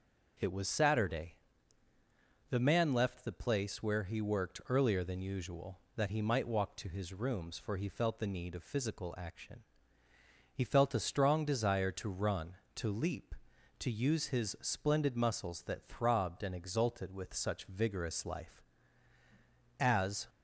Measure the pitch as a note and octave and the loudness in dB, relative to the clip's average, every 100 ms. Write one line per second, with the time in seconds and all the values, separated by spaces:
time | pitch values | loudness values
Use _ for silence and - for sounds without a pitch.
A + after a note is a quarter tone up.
0 | _ _ _ _ G2 F#2+ G2 - D3+ D3 | _ _ _ _ -4 -2 -4 2 4 4
1 | F#2 D#2 E2 - _ _ _ _ _ _ | 2 -2 -6 -16 _ _ _ _ _ _
2 | _ _ _ _ _ B2 C3 E3+ E3 B2 | _ _ _ _ _ 2 4 4 4 4
3 | B2 - - - - G#2+ G#2 - A2 G#2+ | 2 0 -10 -4 0 2 0 -2 0 0
4 | F#2+ A2 G#2 G#2 F2+ - - C3 C3 F#2+ | 0 -2 0 0 0 -6 0 2 4 2
5 | F2+ F#2 F#2+ G2 F2 E2+ F#2 F#2+ _ - | 0 -4 -2 -4 -4 -8 -10 -12 _ -4
6 | G2+ A2 G#2+ B2 A#2 A2 G2+ - F#2 F2 | -2 0 2 0 2 0 0 -4 -8 -6
7 | F2 F#2 B2+ G#2+ E2+ - - F#2+ G2+ - | -6 -4 -2 -2 -4 -8 -4 -2 -4 0
8 | A#2 - G#2 F#2 F2 F2 - C#3+ A#2+ - | -2 0 -4 -2 -4 -8 -4 -4 -2 -4
9 | F2+ E2+ E2+ - - - - _ _ _ | -8 -6 -10 -10 -18 -18 -20 _ _ _
10 | _ _ - - _ - B2 C#3 C#3 - | _ _ -20 -20 _ -6 2 4 4 2
11 | - - C#3 D#3 D3 C3 G#2+ F#2+ F#2+ - | -2 2 4 4 0 2 2 2 0 -2
12 | A2 F#2 G#2 F#2+ E2 F2+ _ - A2 G2+ | -6 0 0 0 -4 -12 _ -6 -2 0
13 | E3 A#2+ _ - - - - _ B2+ G#2+ | -2 -2 _ -14 -14 -20 -20 _ -4 0
14 | C3 D#3 - B2+ G#2+ - - - D3 D3+ | 2 2 0 -2 -2 -6 -8 -2 2 2
15 | C#3+ A#2+ A#2 - F2 F2 - F#2 - - | 2 2 0 0 -6 -6 -6 -8 -8 0
16 | A#2 A2+ F2+ F2 G2 F2+ F2 G#2 A#2 - | 2 4 2 -2 -6 -4 -2 2 2 0
17 | F2+ F#2+ F#2 - - E2+ - F#2+ A2+ F#2+ | -8 -6 -8 -4 -4 -4 -8 -2 0 0
18 | E2+ - - E2 F2 - _ _ _ _ | -2 -4 -6 -6 -8 -18 _ _ _ _
19 | _ _ _ - _ _ _ - B2+ A2 | _ _ _ -20 _ _ _ 0 4 4
20 | F#2+ G#2 - _ | 2 -4 -10 _